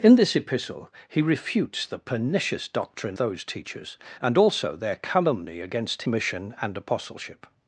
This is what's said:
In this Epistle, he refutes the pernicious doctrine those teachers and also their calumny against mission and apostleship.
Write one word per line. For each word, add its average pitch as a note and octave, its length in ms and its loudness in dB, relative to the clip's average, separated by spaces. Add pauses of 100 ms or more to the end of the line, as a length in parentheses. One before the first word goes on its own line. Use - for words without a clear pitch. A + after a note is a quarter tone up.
In A3+ 120 12
this A#3+ 200 4
Epistle, - 560 -4 (160)
he - 140 0
refutes D#3 640 0
the G2+ 140 -10
pernicious B2 680 -2
doctrine - 520 -6
those G2+ 280 -2
teachers - 540 -12 (240)
and B2 160 2
also E3+ 400 2
their G2 180 -4
calumny G2 640 0
against G2+ 480 -6
mission G#2+ 540 -2
and G2 160 -4
apostleship. - 680 -8 (220)